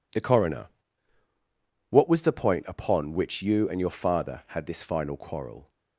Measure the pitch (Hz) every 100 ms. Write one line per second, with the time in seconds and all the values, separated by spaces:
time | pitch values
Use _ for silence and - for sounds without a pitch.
0 | _ 110 - 123 87 65 50 _ _ _
1 | _ _ _ _ _ _ _ _ _ 131
2 | 143 165 165 - 110 85 - - - 90
3 | 73 82 80 - 95 104 104 90 90 -
4 | 92 85 71 64 _ 82 78 82 - 82
5 | 73 71 - 80 64 55 - _ _